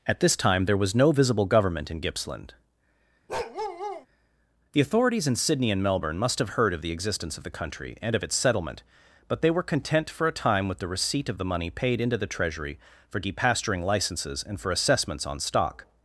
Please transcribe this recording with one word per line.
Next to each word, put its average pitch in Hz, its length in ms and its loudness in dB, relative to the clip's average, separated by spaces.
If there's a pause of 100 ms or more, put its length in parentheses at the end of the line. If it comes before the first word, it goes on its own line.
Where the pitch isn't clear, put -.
At - 120 0
this 175 160 4
time 95 300 4
there 101 120 4
was 98 180 0
no 139 160 8
visible 123 340 4
government 92 460 4
in 82 100 -6
Gippsland. 67 540 -8 (2250)
The 143 80 4
authorities 226 460 2
in 123 100 2
Sydney 131 340 2
and 95 120 2
Melbourne 90 360 0
must 120 200 0
have 110 120 -2
heard 104 240 2
of 78 80 -8
the 82 80 -4
existence 87 460 -6
of 73 80 -16
the 87 120 -10
country 71 460 -10
and 113 120 0
of 101 80 0
its - 120 -4
settlement, 95 480 0 (460)
but - 120 -2
they 160 100 4
were 175 120 0
content 156 480 0
for 160 160 -2
a 160 60 0
time 98 360 2
with 90 100 -4
the 90 100 -6
receipt 113 400 -2
of 92 100 -6
the 92 60 -4
money 85 260 -2
paid 123 300 0
into 120 160 0
the 98 100 -4
Treasury 78 520 -4 (300)
for 104 120 -4
depasturing 98 640 -2
licenses 90 600 -2
and 101 140 -8
for 92 120 -2
assessments 85 540 0
on 71 120 -6
stock. - 480 -2 (180)